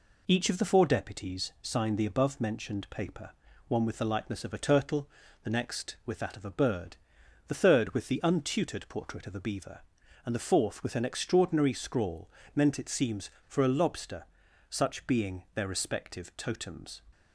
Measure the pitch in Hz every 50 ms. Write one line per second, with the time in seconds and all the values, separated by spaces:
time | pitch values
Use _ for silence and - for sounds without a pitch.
0 | _ _ _ _ _ - 180 185 - - 180 185 214 - - 190 180 143 131 -
1 | - - 101 - - 92 92 92 - - - _ - - - 123 110 110 107 101
2 | 107 104 - 131 135 139 139 - 117 107 110 110 - - 107 101 - - - -
3 | 101 - - - - - - _ _ - - - - - 127 117 113 113 107 -
4 | 120 110 110 110 - - 113 - - 101 - 104 - - 147 139 135 - 156 147
5 | 139 - _ - - - - _ _ 107 110 120 117 - - - - - - -
6 | _ - 110 - 107 - - 104 95 101 - - 143 123 98 87 87 - - _
7 | _ _ _ - - - - - _ - 147 - - 190 156 123 110 98 - 120
8 | - - 127 - - 165 185 165 139 - - 220 190 - - 101 - _ - 104
9 | - - - 101 - - 92 98 92 113 101 95 - - - - - _ _ _
10 | _ - - - _ 120 117 117 - - - 147 113 101 - - - 127 - 120
11 | 117 127 - - - - - 180 180 175 165 151 147 139 120 - - - - 131
12 | 107 90 80 82 87 - - - - - - 143 143 147 139 - 123 - - -
13 | 139 117 110 98 - - - - _ _ - 143 135 127 131 147 175 156 - -
14 | - - - 80 - _ _ _ _ _ _ _ _ _ - - 139 - - -
15 | - - 135 117 104 95 92 92 - _ _ 113 101 95 92 - - - - 104
16 | - - - 92 87 - _ - - 127 110 - - 95 80 76 - - - -
17 | _ - - _ _ _